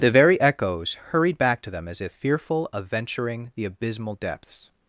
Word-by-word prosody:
The 125 - +7
very 145 +9 +8
echoes 95 -12 +2 0.2
hurried 165 0 +3
back 120 -2 +3
to - - -10
them 85 -3 -9
as 85 - -3
if 95 -3 -7
fearful 155 +3 -1
of 100 -2 -8
venturing 120 +1 -4
the 110 - -5
abysmal 105 +2 -5
depths. - - -7
115 Hz, 185 wpm, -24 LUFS, 100-140 Hz, 0.2 s, very